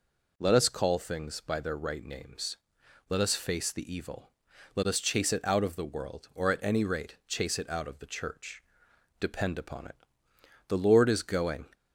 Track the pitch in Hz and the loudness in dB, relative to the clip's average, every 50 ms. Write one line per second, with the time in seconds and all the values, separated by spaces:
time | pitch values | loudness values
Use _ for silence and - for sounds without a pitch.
0 | _ _ _ _ _ _ _ _ 87 92 107 127 131 - - - 101 90 87 90 | _ _ _ _ _ _ _ _ 4 6 6 6 6 4 0 0 2 2 2 0
1 | - - 87 80 76 76 - - _ - 80 78 76 80 78 73 78 76 76 73 | 0 -6 -6 -6 -6 -8 -10 -10 _ -4 -6 -4 -4 -4 -6 -4 -4 -6 -6 -6
2 | - 73 69 - - - - - - - - _ _ _ _ _ _ - - - | -10 -12 -12 -12 -14 -18 -12 -10 -10 -10 -10 _ _ _ _ _ _ -20 -20 -20
3 | _ _ 92 95 101 101 - - - - 87 85 - - - - - - 90 87 | _ _ 2 2 4 2 2 -2 0 -2 -2 -2 -2 -4 -6 -6 -8 -6 -8 -8
4 | 80 - - - - _ _ _ _ _ _ - - - _ 101 95 98 95 - | -6 -8 -12 -12 -14 _ _ _ _ _ _ -20 -20 -6 _ -2 0 0 0 0
5 | - - - 110 98 - 107 95 - 95 98 104 101 92 85 - 82 73 71 73 | -2 0 0 2 2 2 0 0 2 2 4 4 2 0 -2 -4 -8 -6 -6 -6
6 | 69 73 - 85 - - _ - 92 95 92 - - 101 107 110 107 92 90 80 | -8 -8 -10 -14 -16 -16 _ 0 2 2 2 2 0 2 2 2 2 2 0 -2
7 | 73 - - _ _ _ - - 92 85 - - 80 - 82 82 78 73 73 - | -4 -8 -14 _ _ _ -4 -2 -2 -2 -2 -4 -4 -4 -4 -4 -4 -6 -10 -14
8 | - - - - - 78 - _ - - - - _ _ _ _ _ _ _ _ | -12 -10 -8 -6 -6 -8 -8 _ -14 -16 -16 -16 _ _ _ _ _ _ _ _
9 | _ _ _ _ - - - - 101 90 85 - - - - - - - - _ | _ _ _ _ -6 -4 -2 -2 -2 -2 -2 -4 -8 -8 -12 -12 -12 -14 -18 _
10 | _ _ _ _ _ _ _ _ - - - - _ - 101 92 92 104 110 113 | _ _ _ _ _ _ _ _ -20 -20 -20 -20 _ -2 -2 2 6 8 8 8
11 | 120 120 113 98 - - 98 90 85 85 76 67 76 - - _ _ _ | 8 6 2 0 -2 -2 -2 0 0 -2 -4 -6 -10 -18 -20 _ _ _